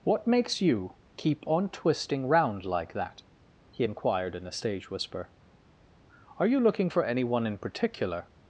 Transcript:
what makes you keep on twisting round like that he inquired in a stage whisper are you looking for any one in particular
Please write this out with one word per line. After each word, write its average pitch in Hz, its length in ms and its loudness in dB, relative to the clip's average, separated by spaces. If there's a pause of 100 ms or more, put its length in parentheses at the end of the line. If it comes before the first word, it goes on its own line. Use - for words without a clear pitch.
what - 220 0
makes 240 360 2
you 113 340 2 (200)
keep - 300 0
on 180 240 2
twisting 139 580 0
round 131 380 2
like 87 280 -2
that 95 300 -6 (460)
he - 140 -4
inquired 98 520 -2
in 90 120 -10
a 90 60 -10
stage 101 380 -6
whisper 92 400 -8 (1080)
are 170 80 2
you 262 140 4
looking 202 300 4
for 170 180 2
any 120 200 0
one 120 220 2
in 104 120 -2
particular 101 720 -4 (220)